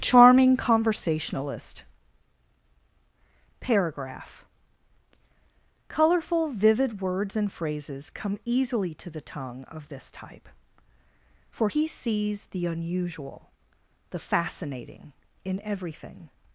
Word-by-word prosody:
Charming 255 +1 +9
Conversationalist 175 - -1 1.8
paragraph 165 - -2 1.4
Colorful, 330 0 +2
vivid 220 -2 +2
words 190 +2 -2
and 210 -2 0
phrases 150 -4 -6
come 205 -1 -5
easily 240 -8 0
to 175 - -10
the 155 -1 -9
tongue 130 -3 -9
of 155 -2 -13
this 135 -4 -11
type - - -16 1.0
for 220 - 0
he 300 +9 +1
sees 210 -8 -3
the 175 -2 -4
unusual, 165 -3 -5 0.6
the - - -5
fascinating, 145 -5 -4 0.3
in 190 +1 -3
everything. 180 -5 -8
190 Hz, 90 wpm, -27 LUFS, 155-230 Hz, 1.8 s, Charming